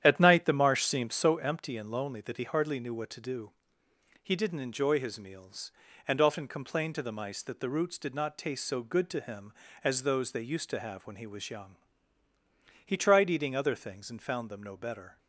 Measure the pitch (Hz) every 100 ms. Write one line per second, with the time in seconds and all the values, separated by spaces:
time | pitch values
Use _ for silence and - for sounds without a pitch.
0 | 151 139 175 175 165 143 139 131 - 139
1 | 117 - 165 160 143 160 - 117 107 117
2 | 143 113 104 117 120 156 151 135 120 113
3 | 110 - 120 127 104 _ _ _ _ _
4 | _ _ - 180 214 165 127 110 143 147
5 | 127 107 98 95 95 - - _ - -
6 | - 135 151 170 139 151 127 165 160 156
7 | 120 110 101 101 - 123 127 147 175 -
8 | 143 135 151 - 160 131 - 131 117 175
9 | 180 151 - 104 104 - - - 139 127
10 | 135 135 123 120 117 160 - 113 110 95
11 | - 101 110 101 - 110 98 95 _ _
12 | _ _ _ _ _ _ _ - - 190
13 | - 196 190 160 143 131 139 117 110 98
14 | 101 117 - 123 113 101 104 95 117 104
15 | 90 -